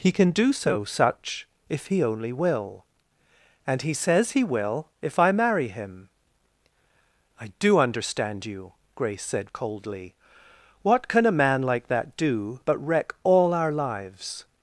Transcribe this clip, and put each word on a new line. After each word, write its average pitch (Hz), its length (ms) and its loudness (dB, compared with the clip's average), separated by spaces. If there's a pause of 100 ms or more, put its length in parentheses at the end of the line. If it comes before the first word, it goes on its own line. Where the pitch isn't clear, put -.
He 185 100 4
can 180 200 4
do 226 200 2
so 104 320 -2
such, - 640 -2 (220)
if 151 160 -6
he 190 180 0
only 113 300 -2
will. 113 540 -4 (800)
And 131 160 -2
he 156 100 -2
says 180 380 2
he 269 120 2
will, 120 440 -2 (120)
if 160 200 -4
I 180 120 6
marry 208 360 0
him." 95 420 -12 (1300)
"I 110 200 -14
do 202 180 6
understand 110 680 0
you," 95 300 -12 (220)
Grace 104 280 -4
said 101 300 -6
coldly. 101 640 -10 (680)
"What 233 260 2
can 233 200 4
a 220 40 4
man 135 300 4
like 123 280 -2
that 123 280 -2
do, 120 480 -2
but 151 120 0
wreck 151 340 -2 (140)
all 180 280 4
our 160 200 -2
lives?" 104 720 -8 (180)